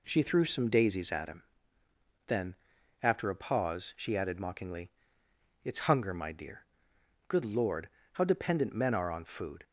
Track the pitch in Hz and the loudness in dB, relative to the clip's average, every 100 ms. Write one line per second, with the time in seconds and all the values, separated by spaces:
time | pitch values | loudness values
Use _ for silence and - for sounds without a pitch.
0 | - 156 143 175 160 - 120 113 113 92 | 2 0 4 4 4 2 4 6 4 2
1 | 87 80 78 82 _ _ _ _ _ _ | -2 -4 -6 -12 _ _ _ _ _ _
2 | _ _ - 107 92 95 _ _ _ _ | _ _ -2 -2 -2 -10 _ _ _ _
3 | 117 110 104 95 - 127 87 87 - - | 0 2 -2 -4 -2 0 0 -4 -8 -8
4 | - 104 95 87 92 90 92 87 90 _ | -4 -2 -2 -4 -6 -8 -10 -10 -12 _
5 | _ _ _ _ _ _ 127 - - 139 | _ _ _ _ _ _ -6 -2 2 2
6 | 98 87 80 78 73 - _ _ _ _ | 2 -4 -6 -8 -14 -14 _ _ _ _
7 | _ _ _ 180 117 107 113 80 - _ | _ _ _ 0 2 0 2 0 -6 _
8 | _ - 180 - - 170 120 107 127 107 | _ -2 2 2 2 2 0 0 2 2
9 | 87 82 82 - 85 73 - | 0 -4 -8 -8 -8 -8 -16